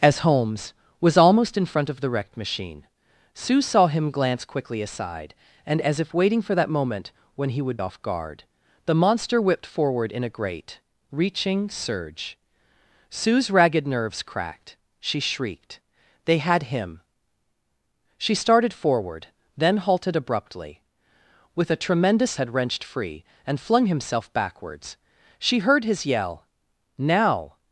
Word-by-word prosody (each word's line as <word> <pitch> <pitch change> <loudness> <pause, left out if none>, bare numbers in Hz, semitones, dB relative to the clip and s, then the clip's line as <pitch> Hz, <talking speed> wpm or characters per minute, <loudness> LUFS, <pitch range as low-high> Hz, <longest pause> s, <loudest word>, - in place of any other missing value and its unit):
As 145 -2 +7
Holmes 120 - +1 0.3
was 170 +1 +4
almost 200 +6 +7
in 190 - +2
front 150 -3 -1
of 135 -3 -7
the 135 - -1
wrecked 115 -3 -5
machine, 95 -8 -7 0.5
Sue 265 +3 +2
saw 195 -9 +5
him 155 -2 -1
glance 130 -3 -1
quickly 120 -5 -7
aside 85 -6 -9 0.3
and, 155 +1 0
as 150 +1 0
if 165 0 -4
waiting 200 +6 +3
for 200 -1 -2
that 170 -3 +2
moment 125 - -3 0.2
when 140 0 -3
he 135 +3 -3
would 130 -3 -4
off 95 0 -7
guard, 80 -3 -7 0.4
the 165 - +1
monster 215 +7 +3
whipped 185 -5 +1
forward 125 -9 -1
in 125 - -5
a 115 -3 -6
great, 95 -7 -8 0.3
reaching 195 +5 -1
surge. 80 -3 -7 0.7
Sue's 235 +1 +1
ragged 170 -5 +5
nerves 115 -6 -3
cracked: - - -9 0.2
she - - -2
shrieked. - - -5 0.5
They 165 0 +5
had 175 0 +2
him! 100 - -7 1.2
She 215 - +1
started 230 +2 +4
forward, 110 - -2 0.3
then 170 +7 +3
halted 185 -2 0
abruptly. 125 - -5 0.7
With 170 -1 -1
a 160 - 0
tremendous 190 - +2
had 130 -4 -3
wrenched 125 -1 -1
free 75 +2 -8 0.2
and 140 +1 -3
flung 235 +2 +4
himself 120 - -2
backwards. - - -6 0.4
She 245 -2 +2
heard 275 +1 +4
his 215 -7 -1
yell: 90 - -2 0.5
"Now!" 150 - +2
150 Hz, 145 wpm, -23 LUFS, 115-190 Hz, 1.2 s, As